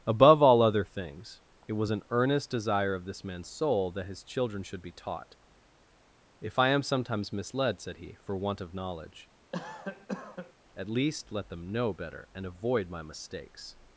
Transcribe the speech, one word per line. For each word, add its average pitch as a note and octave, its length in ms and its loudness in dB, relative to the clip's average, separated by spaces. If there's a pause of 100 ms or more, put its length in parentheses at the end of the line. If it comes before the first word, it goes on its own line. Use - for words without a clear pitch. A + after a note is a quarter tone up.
Above C3+ 340 10
all B2 220 10
other G#2+ 200 4
things, E2+ 580 -10 (260)
it A2+ 60 -4
was G#2+ 180 0
an G#2 200 -2
earnest C3 400 2
desire G2+ 440 0
of F#2 100 -6
this F#2+ 180 -10
man's F2+ 280 -10
soul G2+ 420 0
that F#2 140 -6
his F#2 180 -12
children A2 400 -4
should F#2 180 -10
be F2 100 -12
taught. - 440 -10 (1040)
"If G#2+ 200 -6
I B2+ 80 6
am C#3 160 4
sometimes A#2 480 -2
misled," A2 480 -2
said F2 160 -12
he, - 260 -14
"for G2+ 140 -6
want G2+ 240 -2
of F2 120 -10
knowledge, F#2 560 -10 (1500)
at G2 140 -8
least C3+ 420 -2
let G#2 180 -6
them F2 220 -10
know A2+ 220 0
better, D#2+ 420 -10
and F#2+ 100 -8
avoid F#2+ 440 -2
my E2+ 140 -10
mistakes. - 760 -14 (200)